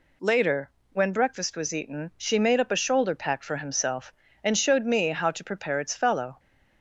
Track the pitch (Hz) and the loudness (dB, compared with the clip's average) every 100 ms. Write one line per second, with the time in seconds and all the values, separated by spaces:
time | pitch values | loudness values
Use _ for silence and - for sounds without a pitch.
0 | _ _ 190 240 185 139 139 _ _ 190 | _ _ 2 2 2 0 -4 _ _ 0
1 | 196 190 254 - 180 170 156 160 - 147 | 0 2 0 0 -6 -6 -6 -6 -6 -8
2 | 160 _ - 214 214 254 240 196 - 262 | -8 _ 0 2 4 2 2 -2 2 2
3 | 220 160 160 135 - 151 147 - 131 127 | 2 -2 -2 -4 -4 -6 -4 -2 -2 -4
4 | - _ _ _ 208 214 - 269 226 233 | -10 _ _ _ 0 0 4 2 4 2
5 | 165 165 170 - - 196 160 143 147 - | 2 0 -2 -2 -8 -8 -4 -4 -4 0
6 | 247 175 123 - _ _ _ _ | 0 0 -4 -10 _ _ _ _